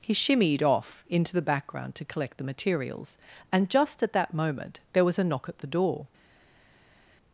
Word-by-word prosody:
He 215 - 0
shimmied 195 - +4
off 145 - +1
into 170 0 +1
the 175 -1 +1
background 135 - -3
to - - -10
collect - - -6
the - - -7
materials, 135 +1 -3 0.3
and 190 0 +3
just 290 +6 +3
at 225 -3 0
that 185 -3 +1
moment 155 -4 -3
there 185 -1 +6
was 175 +2 +1
a - - +4
knock 155 -3 -2
at 170 - -11
the 150 - -10
door. 155 -1 -1
170 Hz, 180 wpm, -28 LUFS, 145-190 Hz, 0.3 s, there